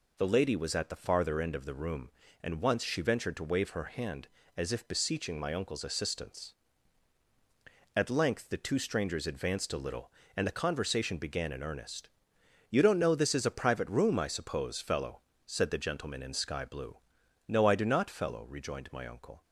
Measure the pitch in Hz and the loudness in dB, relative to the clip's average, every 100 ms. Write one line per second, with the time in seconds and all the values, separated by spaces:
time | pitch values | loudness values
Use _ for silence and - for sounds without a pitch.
0 | _ _ 95 117 139 98 80 87 80 87 | _ _ 4 4 4 2 0 -2 -2 -6
1 | - 90 80 76 82 73 69 67 80 78 | 2 4 4 0 0 -4 -6 -6 -4 -4
2 | 60 _ - _ - 80 104 120 - - | -8 _ -20 _ -6 0 2 2 -2 0
3 | 85 117 92 - 78 90 98 87 76 - | 2 2 0 -6 0 2 2 -4 -6 -6
4 | 117 69 71 _ _ - 90 117 - - | -6 -6 -12 _ _ -4 -2 -2 -2 -2
5 | - 160 - 78 73 85 95 78 78 - | 0 -2 -4 -4 -2 -2 -4 -6 -4 -2
6 | 101 - - - - _ _ _ _ _ | -2 -4 -10 -12 -18 _ _ _ _ _
7 | _ _ _ _ _ _ - _ _ - | _ _ _ _ _ _ -20 _ _ 0
8 | 101 131 156 110 - 92 - 135 - 113 | 2 2 2 0 -6 -8 -2 -2 0 0
9 | 98 82 80 69 90 95 - 78 67 62 | 0 -2 -4 -2 -2 -2 -2 -4 -4 -6
10 | - _ - - 98 - 170 143 104 120 | -10 _ -10 -2 -2 0 -2 0 0 0
11 | - 85 80 87 80 67 76 71 57 - | 0 -4 -2 -2 -2 -4 -6 -6 -8 -14
12 | - _ _ _ _ _ _ 117 196 190 | -14 _ _ _ _ _ _ 6 6 6
13 | 170 156 151 139 117 - 127 113 95 107 | 4 4 2 2 0 2 2 2 2 2
14 | 226 123 73 - - 78 64 - - 78 | 4 2 0 -4 -4 -4 -2 -6 0 0
15 | 64 - _ _ - - 82 82 78 71 | 0 -10 _ _ -10 0 0 2 -2 -4
16 | 78 65 65 67 - 71 65 71 62 - | -8 -8 -8 -6 -4 -6 -6 -8 -10 -12
17 | _ _ _ _ - 110 107 101 110 143 | _ _ _ _ 2 6 8 6 4 2
18 | 196 - 76 57 57 71 69 71 65 65 | 0 -4 -4 -4 -10 -10 -8 -8 -8 -10
19 | 62 60 - 55 _ | -10 -12 -16 -20 _